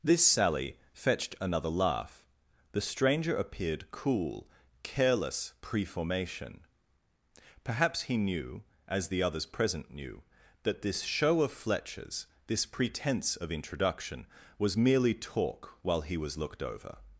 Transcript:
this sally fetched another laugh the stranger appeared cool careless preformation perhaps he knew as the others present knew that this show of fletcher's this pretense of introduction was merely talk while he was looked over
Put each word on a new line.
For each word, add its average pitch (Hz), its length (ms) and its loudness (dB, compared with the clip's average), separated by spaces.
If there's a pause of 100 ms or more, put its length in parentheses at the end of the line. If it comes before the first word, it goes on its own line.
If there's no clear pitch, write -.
this 165 220 8
sally 73 540 4 (160)
fetched - 480 -2
another 85 260 0
laugh 82 560 0 (480)
the 104 80 0
stranger 151 560 0
appeared 85 560 -2
cool 85 560 -2 (380)
careless 123 760 0
preformation 90 1040 -4 (1000)
perhaps 147 400 0
he - 140 0
knew 90 460 -2 (260)
as 92 180 0
the 90 160 2
others 80 220 0
present 92 480 -2
knew 67 280 -10 (420)
that - 180 0
this 101 200 0
show 160 400 2
of 135 100 2
fletcher's - 760 -4 (220)
this 110 180 0
pretense - 720 -2
of 85 160 -4
introduction 78 720 -2 (320)
was 101 180 2
merely 123 380 6
talk - 680 -4
while 85 200 2
he 80 160 -4
was 76 180 -4
looked 76 260 -6
over 50 360 -8 (220)